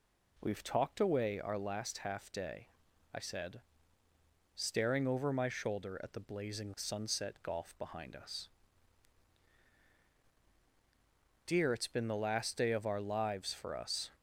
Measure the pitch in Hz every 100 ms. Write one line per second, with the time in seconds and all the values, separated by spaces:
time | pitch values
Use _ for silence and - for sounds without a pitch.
0 | _ _ _ - 101 104 - 117 143 -
1 | 202 143 110 101 - 104 101 101 - -
2 | 101 98 - - 87 52 113 _ _ _
3 | _ 113 - 98 87 120 - _ _ _
4 | _ _ _ _ _ - - - 113 135
5 | 131 127 143 135 127 - 113 101 95 95
6 | - 110 101 101 104 104 104 98 - 104
7 | 110 - 101 - - 85 - - - 85
8 | 71 67 - - - _ _ _ _ _
9 | _ _ _ _ _ _ _ _ _ _
10 | _ _ _ _ _ _ _ _ _ _
11 | _ _ _ _ - 175 151 117 - 123
12 | 113 104 107 110 - - 120 110 107 101
13 | 101 107 110 101 - - - 67 60 -
14 | - -